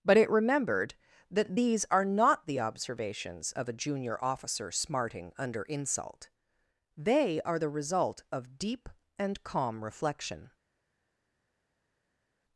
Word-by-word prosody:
But 200 +1 +9
it 220 - +8
remembered 235 +5 +3 0.3
that 200 -1 0
these 230 -4 +3
are 190 +2 +6
not 220 - +5
the 140 -3 -2
observations 85 -6 -4
of 130 -2 -5
a - - -3
junior 125 -2 -4
officer 130 0 -2
smarting 85 -1 -2
under 125 -4 -4
insult 145 -3 -3 0.7
they 225 - +3
are 170 -1 0
the 160 -1 0
result 150 +5 -1
of 130 0 -7
deep 225 - -5 0.3
and 200 0 -3
calm 110 -2 -2
reflection. 145 +7 -5
155 Hz, 120 wpm, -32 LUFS, 130-210 Hz, 0.7 s, But